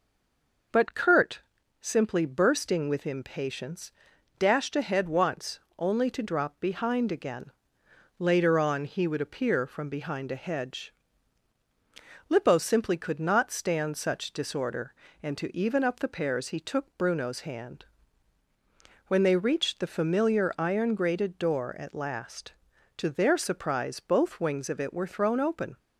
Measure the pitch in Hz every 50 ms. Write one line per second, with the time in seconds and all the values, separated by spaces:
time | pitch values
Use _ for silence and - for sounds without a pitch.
0 | _ _ _ _ _ _ _ _ _ _ _ _ _ _ - 226 226 - _ -
1 | - 359 359 285 - - - - _ _ _ _ _ _ _ _ - - - 226
2 | 220 214 - 175 165 139 131 151 180 226 294 - - - 185 165 147 143 143 143
3 | - 156 135 135 127 - - 156 139 135 - - 139 131 170 - - - _ _
4 | _ _ _ _ _ _ _ _ 196 190 226 269 - - - 302 240 - 190 190
5 | 196 170 156 175 185 160 120 - - - - - _ _ _ - 170 185 208 233
6 | 254 254 - - 220 - 170 147 143 147 _ _ - 185 185 - 233 233 247 247
7 | 240 208 170 143 - 139 120 123 - 143 _ _ _ _ _ _ _ _ - -
8 | _ _ _ _ 180 175 175 180 170 165 165 160 151 151 143 139 147 143 - 190
9 | 180 165 151 147 143 - - - 254 240 185 131 127 123 - - 151 143 143 147
10 | 139 165 156 135 135 131 135 131 - 185 165 143 127 127 - - - - _ _
11 | _ _ _ _ _ _ _ _ _ _ _ _ _ _ _ _ _ _ _ -
12 | - - - - _ _ 311 392 - - 180 165 - - 226 226 226 - 180 165
13 | - - 156 147 160 170 196 226 277 - - - - 185 170 156 151 156 151 -
14 | - 165 127 - - - _ 156 143 - - 147 127 123 - - 120 - _ _
15 | - - _ _ - 151 143 - 160 - - 170 190 226 247 269 269 247 254 -
16 | - 240 - - 156 139 127 123 131 - - 160 _ - - 170 - _ _ -
17 | 180 180 170 156 127 123 127 - - 165 127 113 120 123 139 - - _ _ _
18 | _ _ _ _ _ _ _ _ _ _ _ _ _ _ _ _ - - - _
19 | _ _ 196 190 190 185 185 180 185 240 302 330 - - - _ 185 - - -
20 | 160 160 170 196 226 226 220 214 196 175 - - 165 170 196 214 226 233 220 196
21 | 180 170 170 180 202 190 180 _ 175 165 156 135 120 123 - - 147 - - 151
22 | 143 143 131 113 110 - - - - - _ _ _ _ _ _ _ _ _ -
23 | - 160 139 - 185 262 349 320 - - 180 - - 160 139 127 120 135 127 -
24 | _ - 170 226 330 339 - - 170 156 143 139 135 - 147 - 139 - - 175
25 | 190 175 - - 202 214 233 254 277 320 330 - - - - _ _ _ _